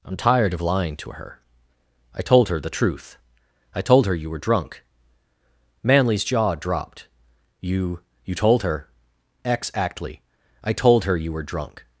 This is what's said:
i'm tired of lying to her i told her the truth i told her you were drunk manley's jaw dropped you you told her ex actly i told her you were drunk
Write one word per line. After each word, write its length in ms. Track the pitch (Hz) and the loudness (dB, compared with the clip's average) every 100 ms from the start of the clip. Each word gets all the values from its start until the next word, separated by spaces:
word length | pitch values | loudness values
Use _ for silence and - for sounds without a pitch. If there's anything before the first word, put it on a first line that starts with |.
i'm 140 | - 92 | -10 -2
tired 360 | 117 127 104 | 2 4 2
of 80 | 85 | 0
lying 360 | 85 95 85 76 | -2 0 -2 -6
to 140 | - | -12
her 300 | - - - _ _ _ _ _ _ _ | -14 -16 -20 _ _ _ _ _ _ _
i 80 | - | -10
told 280 | - 127 110 | 4 4 6
her 100 | 80 | -2
the 100 | 78 | -6
truth 480 | - 110 73 - - _ _ _ _ _ | -2 -2 -2 -14 -20 _ _ _ _ _
i 80 | 95 | -8
told 240 | - 131 | 4 4
her 100 | 104 | 4
you 140 | 87 78 | -4 -4
were 100 | 80 | -8
drunk 440 | 110 110 78 - _ _ _ _ _ _ _ _ _ _ | -2 -2 -2 -16 _ _ _ _ _ _ _ _ _ _
manley's 400 | 120 139 123 104 | 2 2 2 0
jaw 320 | - 120 107 | 0 0 0
dropped 520 | 80 90 85 - - - _ _ _ _ _ | -2 -4 -4 -6 -16 -20 _ _ _ _ _
you 420 | 90 95 90 87 _ _ | -4 -2 -2 -6 _ _
you 100 | - | -10
told 280 | 90 110 123 | 0 4 4
her 260 | 92 76 - _ _ _ _ _ | 2 -4 -8 _ _ _ _ _
ex 260 | 123 120 - | -4 -4 -4
actly 480 | - 90 - 76 - _ _ _ _ | -4 -4 -6 -10 -12 _ _ _ _
i 100 | 107 | -6
told 320 | 110 123 120 | 2 6 4
her 120 | 95 87 | 2 -2
you 140 | 82 | -2
were 120 | 80 | -6
drunk 420 | 78 85 73 - _ _ | -6 -8 -8 -14 _ _